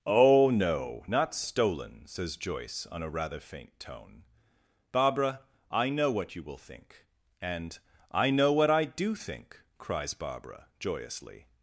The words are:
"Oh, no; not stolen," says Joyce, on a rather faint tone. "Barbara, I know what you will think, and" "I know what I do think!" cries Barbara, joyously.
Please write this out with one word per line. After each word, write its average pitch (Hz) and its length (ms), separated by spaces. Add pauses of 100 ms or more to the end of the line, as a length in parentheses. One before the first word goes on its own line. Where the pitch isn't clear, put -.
"Oh, 135 460
no; 78 580
not 135 280
stolen," 69 720
says 85 300
Joyce, - 500
on 82 160
a 80 60
rather 76 320
faint - 400
tone. 53 420 (720)
"Barbara, 135 480 (300)
I 120 180
know 147 220
what 98 260
you 82 60
will 71 140
think, - 480 (360)
and" 85 360 (340)
"I 120 200
know 139 220
what 151 180
I 160 140
do 196 320
think!" - 440 (160)
cries 76 380
Barbara, 64 540 (100)
joyously. 60 720 (140)